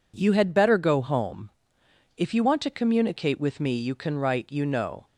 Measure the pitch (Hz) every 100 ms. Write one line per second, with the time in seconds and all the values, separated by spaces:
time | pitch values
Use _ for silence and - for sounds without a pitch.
0 | _ - 202 202 196 170 214 208 160 147
1 | 127 135 98 85 107 _ _ _ _ _
2 | _ - - 226 233 302 285 - 233 226
3 | 226 175 151 135 147 - 143 120 120 131
4 | 165 147 135 127 - 143 143 131 95 -
5 | _